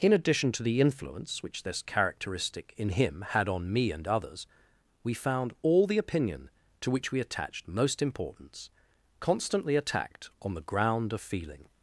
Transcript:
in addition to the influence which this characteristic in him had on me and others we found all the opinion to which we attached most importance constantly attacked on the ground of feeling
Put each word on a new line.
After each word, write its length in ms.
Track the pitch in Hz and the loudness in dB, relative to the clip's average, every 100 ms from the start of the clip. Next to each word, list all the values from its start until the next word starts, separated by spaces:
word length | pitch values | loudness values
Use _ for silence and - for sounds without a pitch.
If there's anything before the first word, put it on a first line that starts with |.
in 120 | 190 | 6
addition 380 | 208 165 151 131 | 6 4 4 2
to 100 | - | 2
the 180 | 117 120 | 0 6
influence 600 | 143 139 - - - - | 4 4 -10 -10 -10 -8
which 180 | 85 - | -8 -8
this 220 | 95 90 | -6 -8
characteristic 880 | - 107 92 - - 90 - 87 - | -2 2 2 0 -8 -4 -6 -6 -14
in 140 | - 104 | -4 -2
him 340 | 90 113 71 98 | 2 2 0 0
had 180 | 110 101 | 2 2
on 240 | 92 87 | 0 0
me 200 | 113 117 | 2 0
and 160 | 80 82 | -2 -2
others 400 | 110 - - - _ _ _ _ _ | -2 -2 -14 -18 _ _ _ _ _
we 100 | 120 | -6
found 400 | 117 139 127 123 - | -2 -2 -2 -4 -2
all 240 | 160 175 | 4 6
the 140 | 196 208 | 6 2
opinion 500 | - 170 117 69 67 _ _ _ | 0 0 0 -2 -12 _ _ _
to 80 | 131 | -2
which 220 | 127 - | 0 0
we 80 | 131 | -4
attached 480 | 120 - 76 - - | -2 -6 -6 -10 -6
most 340 | 95 135 - | 0 0 0
importance 720 | 143 - 76 - 67 - - _ _ _ _ _ | -2 -2 -8 -8 -18 -16 -18 _ _ _ _ _
constantly 560 | - 208 - 202 156 | 0 0 0 0 2
attacked 560 | 143 - 92 55 - - _ | 0 2 -2 -4 -12 -20 _
on 140 | 101 | -6
the 60 | 85 | -6
ground 520 | 78 101 113 113 110 | -2 2 2 2 -2
of 80 | 110 | -4
feeling 460 | - 95 78 69 - _ | -4 -6 -6 -14 -20 _